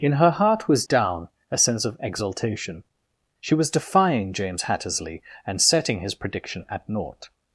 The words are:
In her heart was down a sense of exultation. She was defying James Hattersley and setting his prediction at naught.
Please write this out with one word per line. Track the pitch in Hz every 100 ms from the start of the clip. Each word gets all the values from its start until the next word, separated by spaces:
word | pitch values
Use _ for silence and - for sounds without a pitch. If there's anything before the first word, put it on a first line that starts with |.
In | 143
her | 143 170
heart | 160 208 214 -
was | 135 -
down | 127 101 87 85 _ _
a | -
sense | - 113
of | 113 -
exultation. | 120 - 101 92 117 107 - 85 _ _ _ _ _ _
She | -
was | 156 156
defying | 160 - 190 190 131 95
James | 92 95 87
Hattersley | - 101 - - 80 80 - - -
and | 95
setting | - 165 151 104
his | 95
prediction | - - 92 - 90 -
at | 98 -
naught. | 107 78 - - _ _